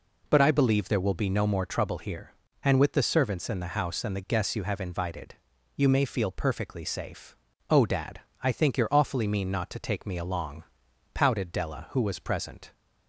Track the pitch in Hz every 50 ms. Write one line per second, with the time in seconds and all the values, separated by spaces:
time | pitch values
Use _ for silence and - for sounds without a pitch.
0 | _ _ _ _ _ _ - 143 143 151 143 143 135 113 107 104 98 - 107 98
1 | 92 101 92 85 107 95 95 104 104 107 101 92 90 - - - 104 92 92 82
2 | - 107 87 85 104 - _ _ _ _ _ _ - 139 135 131 139 143 - 139
3 | 127 - - 165 135 104 98 87 - - 110 92 87 82 - 107 92 87 - -
4 | - 107 95 98 92 - 117 110 101 - - 110 92 104 101 90 95 90 87 -
5 | 90 87 82 - - - - _ _ _ _ _ _ _ _ - 139 135 135 135
6 | 143 - - 131 110 92 - - - 135 120 - 104 - - 87 80 - - -
7 | 78 - 82 - - - _ _ _ _ _ _ _ _ 156 143 117 92 - 82
8 | 76 - - - - _ _ _ - 131 123 - 156 143 - - 113 - - 147
9 | 143 - - 127 110 104 104 104 95 92 98 92 85 _ - 92 - - 107 -
10 | - 104 90 85 85 90 92 87 82 73 71 82 - _ _ _ _ _ _ _
11 | _ _ _ - 156 135 113 101 92 85 - 98 85 78 73 78 82 - - 135
12 | 113 101 92 - _ - 101 87 - - 65 64 - - _ _ _ _ _ _
13 | _